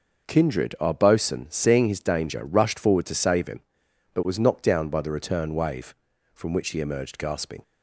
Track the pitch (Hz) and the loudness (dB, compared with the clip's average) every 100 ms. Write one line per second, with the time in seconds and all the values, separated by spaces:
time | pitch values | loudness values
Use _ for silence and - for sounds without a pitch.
0 | _ _ - 156 165 98 60 - 82 78 | _ _ 0 2 4 0 -4 -2 -4 4
1 | 101 110 - 64 65 - 117 120 117 95 | 6 6 2 -6 -8 0 4 4 4 0
2 | - 85 80 69 65 98 107 - 107 92 | -2 -2 -2 -6 0 2 2 2 2 2
3 | - - 92 90 - 52 _ _ _ _ | 0 -2 0 0 -2 -12 _ _ _ _
4 | _ - 87 92 117 - - 85 78 78 | _ -4 -2 2 0 2 0 0 0 -4
5 | 76 76 - 87 78 78 80 65 - _ | -4 -6 -4 -4 -2 -4 -4 -6 -14 _
6 | _ _ _ _ 85 87 - 80 73 69 | _ _ _ _ -4 -4 -4 -6 -6 -6
7 | 67 - 78 73 - - - _ | -8 -8 -8 -6 -10 -14 -18 _